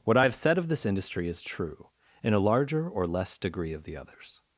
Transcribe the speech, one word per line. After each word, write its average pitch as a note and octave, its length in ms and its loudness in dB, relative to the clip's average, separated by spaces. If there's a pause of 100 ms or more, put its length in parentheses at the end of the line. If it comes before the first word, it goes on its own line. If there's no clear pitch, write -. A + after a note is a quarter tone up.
What A2+ 140 4
I C3 80 6
have B2+ 120 4
said E3 220 2
of E3+ 120 -2
this D#3 160 -2
industry F#2+ 420 -2
is E2+ 140 -6
true - 480 -8 (340)
in A2 100 2
a G#2 60 4
larger C#3 500 2
or G2+ 160 -2
less F2 320 -2
degree E2+ 360 -4
of D2+ 100 -10
the - 140 -10
others. - 440 -18 (160)